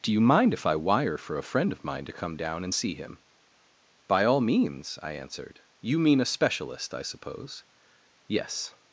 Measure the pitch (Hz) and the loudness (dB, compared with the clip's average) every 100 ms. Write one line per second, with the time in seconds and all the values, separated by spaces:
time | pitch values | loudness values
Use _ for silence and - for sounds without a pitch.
0 | - 107 113 160 247 117 - 78 85 107 | 2 4 6 6 4 2 0 0 2 2
1 | 131 78 - 76 - 127 185 - 73 69 | 2 -4 -6 -8 -2 0 0 -2 -8 -8
2 | 71 - 87 80 80 82 92 - 104 76 | -10 -8 -8 -4 -6 -4 -4 -4 -4 -6
3 | - - _ _ _ _ _ _ _ _ | -12 -16 _ _ _ _ _ _ _ _
4 | - 95 110 135 113 196 151 67 - - | 0 4 4 4 4 4 2 -2 -12 -10
5 | 76 73 65 - - - _ _ 110 156 | -10 -10 -10 -12 -12 -16 _ _ -2 2
6 | 156 139 120 - 147 - 64 64 - 65 | 6 6 4 0 0 0 -8 -8 -10 -8
7 | - - - 71 139 - _ _ _ _ | -10 -10 -12 -10 -12 -14 _ _ _ _
8 | _ _ - 110 - - - - _ | _ _ -4 -4 -2 -8 -10 -14 _